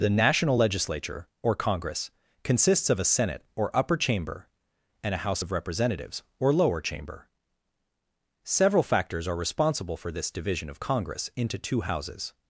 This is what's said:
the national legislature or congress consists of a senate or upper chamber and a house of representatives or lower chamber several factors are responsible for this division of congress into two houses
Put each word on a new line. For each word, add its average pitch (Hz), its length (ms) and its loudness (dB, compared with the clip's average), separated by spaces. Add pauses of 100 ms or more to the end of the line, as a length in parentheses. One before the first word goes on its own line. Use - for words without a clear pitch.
the 104 80 2
national 123 480 4
legislature 98 720 0 (160)
or 110 140 2
congress 82 520 -2 (360)
consists 185 440 2
of 95 120 2
a - 100 0
senate 95 340 0 (120)
or 107 180 -2
upper 139 220 2
chamber 95 500 -2 (560)
and 104 100 0
a 90 120 -2
house 98 180 0
of 92 120 -4
representatives 92 680 -2 (160)
or 135 140 4
lower 139 300 4
chamber - 480 -8 (1120)
several 190 380 4
factors 90 440 0
are 87 120 -2
responsible 90 580 -2
for 85 160 -8
this 80 180 -6
division 85 380 -4
of 71 120 -14
congress - 540 -4
into 120 240 -2
two - 220 -2
houses 85 540 -6 (160)